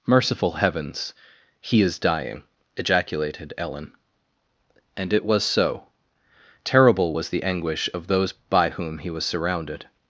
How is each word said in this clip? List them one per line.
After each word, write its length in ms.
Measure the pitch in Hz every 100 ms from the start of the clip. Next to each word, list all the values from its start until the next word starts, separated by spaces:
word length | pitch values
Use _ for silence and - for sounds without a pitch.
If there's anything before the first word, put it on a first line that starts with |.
"Merciful 480 | - 127 - - 92
heavens! 600 | - 98 80 73 - - _ - _ _ _
he 200 | - 113
is 180 | 95 -
dying!" 440 | 90 80 62 57 _ _ _ -
ejaculated 760 | 87 92 - 80 76 76 76 -
Ellen. 340 | 85 69 76 _ _ _ _ _ _ _ _ _ _ -
And 160 | 92
it 140 | 104 104
was 180 | 107
so! 400 | - - 85 62 - _ _ _ _ _ - _
Terrible 500 | - 131 127 95 87
was 180 | 80 80
the 120 | 87
anguish 460 | 95 92 82 78 -
of 140 | - 85
those 240 | 95 95
by 380 | - _ 95 82
whom 280 | - 82 78
he 120 | 85
was 140 | 80
surrounded. 600 | - 85 87 87 78 76 - _